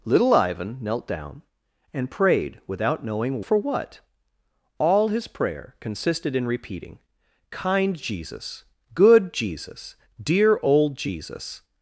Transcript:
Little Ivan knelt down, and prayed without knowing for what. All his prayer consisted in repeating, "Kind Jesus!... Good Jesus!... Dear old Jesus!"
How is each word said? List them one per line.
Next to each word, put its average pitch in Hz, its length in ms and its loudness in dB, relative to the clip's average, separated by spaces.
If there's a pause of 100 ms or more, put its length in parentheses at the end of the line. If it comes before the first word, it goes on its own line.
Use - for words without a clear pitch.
Little 196 300 4
Ivan 95 480 0
knelt 113 260 -4
down, 76 360 -8 (500)
and 131 160 -4
prayed 139 560 0
without 107 380 -2
knowing 113 400 -4
for 214 160 0
what. 262 420 -6 (800)
All 202 320 2
his 220 180 -4
prayer 82 520 -6
consisted 135 560 -4
in 123 100 0
repeating, 120 540 -6 (500)
"Kind 190 460 -2
Jesus!... 85 680 -10 (300)
Good 208 400 6
Jesus!... - 600 -8 (260)
Dear 202 420 2
old 147 320 4
Jesus!" - 680 -8 (200)